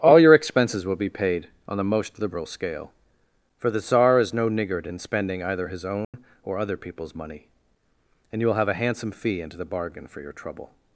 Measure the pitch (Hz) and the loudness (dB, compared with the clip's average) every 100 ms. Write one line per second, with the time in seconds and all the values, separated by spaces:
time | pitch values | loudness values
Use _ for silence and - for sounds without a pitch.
0 | 135 160 160 156 - 131 120 101 90 90 | 10 10 10 8 6 0 0 -2 -4 -4
1 | 101 - 98 87 80 _ - 98 98 107 | -4 -2 -2 -2 -6 _ -8 -4 -2 -2
2 | - - 107 87 78 - 90 76 78 _ | -4 -8 -8 -6 -10 -8 -8 -8 -12 _
3 | _ _ _ _ _ _ 123 110 - 123 | _ _ _ _ _ _ -4 -2 2 4
4 | 123 127 107 117 113 110 101 90 82 90 | 6 4 2 -2 -2 -2 -4 -4 -6 -12
5 | - 107 98 92 90 92 87 90 92 101 | -6 -4 -4 -4 -6 -6 -6 -8 -6 -6
6 | 107 - _ _ - 95 104 90 90 - | -8 -14 _ _ -10 -6 -6 -8 -10 -12
7 | 80 82 78 76 _ _ _ _ _ _ | -12 -12 -14 -16 _ _ _ _ _ _
8 | _ _ _ 110 117 107 101 92 120 117 | _ _ _ -2 0 2 0 0 -2 -4
9 | 110 - 113 92 80 82 82 90 85 76 | -8 -4 -4 -4 -8 -12 -8 -6 -8 -10
10 | 65 80 71 - 82 - 65 _ _ | -16 -16 -16 -12 -14 -14 -18 _ _